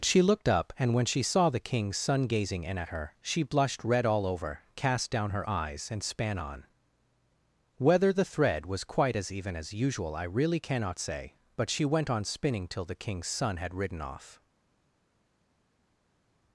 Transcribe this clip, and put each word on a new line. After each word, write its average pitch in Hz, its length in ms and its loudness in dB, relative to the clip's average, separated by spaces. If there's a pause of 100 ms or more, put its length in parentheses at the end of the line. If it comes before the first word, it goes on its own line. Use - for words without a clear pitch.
She 185 200 6
looked 196 260 4
up, 90 300 4
and 120 160 4
when 123 100 4
she - 160 0
saw 175 280 4
the 123 100 0
King's 104 380 -2
son 135 260 2
gazing 104 400 0
in 92 160 -4
at 85 100 -6
her, 78 320 -6
she - 220 -2
blushed 139 400 0
red 120 220 2
all 107 200 4
over, 85 360 -4 (140)
cast 127 360 0
down 107 180 0
her 98 180 -2
eyes 78 440 -4
and 104 120 -6
span 107 340 -4
on. 71 280 -8 (1120)
Whether 180 360 6
the 185 120 2
thread 85 400 0
was 92 180 -4
quite 131 320 0
as 98 160 -4
even 98 240 -6
as 82 180 -8
usual 104 420 -2
I 82 80 -4
really 139 360 0
cannot 110 400 -4
say, 69 340 -8 (220)
but 120 140 -2
she - 160 0
went 151 240 2
on 110 140 0
spinning 104 440 -2
till 92 180 -6
the 92 100 -8
King's 90 320 -6
son 104 300 -2
had 87 180 -6
ridden 90 260 -4
off. - 400 -12 (2250)